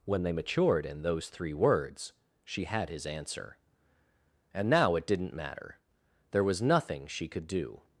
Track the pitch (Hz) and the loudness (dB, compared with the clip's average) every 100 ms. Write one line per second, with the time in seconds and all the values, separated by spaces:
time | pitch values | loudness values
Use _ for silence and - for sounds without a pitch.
0 | - 98 87 82 - - 175 82 73 73 | 0 0 2 0 -2 2 4 4 0 -4
1 | 82 82 - - 82 73 123 95 69 - | 0 -2 -4 -8 -6 2 4 4 0 -10
2 | - _ _ _ - - 87 110 87 80 | -14 _ _ _ -10 -6 -2 -2 -4 -6
3 | 76 76 - - 50 - _ _ _ _ | -6 -8 -8 -10 -12 -16 _ _ _ _
4 | _ _ _ _ _ 95 107 160 117 82 | _ _ _ _ _ -2 4 4 6 2
5 | - 95 92 78 71 - - - _ _ | 2 0 0 -6 -8 -10 -14 -18 _ _
6 | _ _ _ 101 98 90 123 165 - 73 | _ _ _ 2 2 2 4 4 2 -8
7 | 71 - 82 - 80 92 64 50 _ _ | -8 -8 -6 -6 -4 -4 -4 -10 _ _